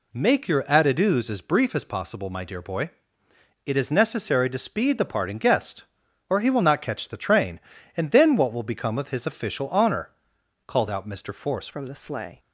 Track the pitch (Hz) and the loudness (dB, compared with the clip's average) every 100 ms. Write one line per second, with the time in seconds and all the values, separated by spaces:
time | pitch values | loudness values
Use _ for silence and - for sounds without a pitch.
0 | _ 113 180 277 - 143 - 147 147 127 | _ 0 2 2 2 0 4 4 4 2
1 | 208 139 113 101 - 202 262 143 - 101 | 2 2 0 -6 0 0 0 -2 -4 -8
2 | 92 101 95 92 90 92 85 95 156 _ | -6 -8 -8 -8 -8 -10 -6 -6 -6 _
3 | _ _ _ _ _ _ - 139 127 160 | _ _ _ _ _ _ -4 -2 2 2
4 | 220 233 - 131 127 127 - 208 262 262 | 2 0 0 0 0 -2 -4 -2 -2 0
5 | - 110 92 107 240 135 - - _ _ | -2 -2 -4 0 2 2 0 -12 _ _
6 | _ _ _ 196 233 262 165 147 - 107 | _ _ _ 0 2 4 4 2 -2 -6
7 | - 110 - 208 104 82 _ - - - | -8 -8 2 2 2 -8 _ -20 -10 -6
8 | 156 233 320 233 127 120 117 117 113 117 | 4 6 6 4 2 0 -4 -4 -2 -2
9 | 139 127 156 - 110 - 139 190 226 104 | -4 -4 -4 -6 -6 -4 -2 2 2 0
10 | - _ _ _ _ _ - 131 104 98 | -6 _ _ _ _ _ -2 -2 0 -4
11 | 101 98 - - 147 113 - 147 131 139 | -6 -10 -10 -8 -6 -6 -6 -10 -10 -10
12 | - 135 92 80 _ | -8 -8 -8 -14 _